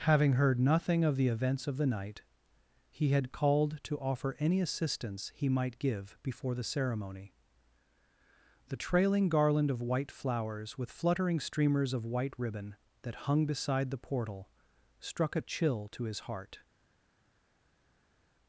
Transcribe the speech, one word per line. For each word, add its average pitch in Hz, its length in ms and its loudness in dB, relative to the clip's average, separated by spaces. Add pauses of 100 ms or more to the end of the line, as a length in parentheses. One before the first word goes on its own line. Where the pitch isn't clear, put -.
Having 147 280 6
heard 131 260 4
nothing 165 440 4
of 151 120 4
the 131 120 2
events 127 400 0
of 135 100 -4
the 147 80 0
night, 104 380 -2 (680)
he 151 200 0
had 139 220 2
called 147 520 2
to - 160 -4
offer 135 400 -2
any 170 200 2
assistance 120 760 -4
he 143 120 -2
might 127 300 0
give 104 460 -4
before 127 320 -4
the 123 80 -6
ceremony. 101 720 -4 (1400)
The 135 120 -8
trailing 196 480 2
garland 151 400 4
of 123 100 -2
white 127 320 -2
flowers 110 640 -4
with 127 140 -6
fluttering 170 500 0
streamers 143 540 2
of 120 100 -2
white 123 360 -2
ribbon 104 380 -6 (260)
that - 260 -6
hung 151 160 4
beside 135 460 -2
the 131 60 -6
portal 107 520 -6 (500)
struck - 360 -4
a 165 60 0
chill 120 500 -2
to - 140 -6
his 110 160 -6
heart. 98 400 -10 (1900)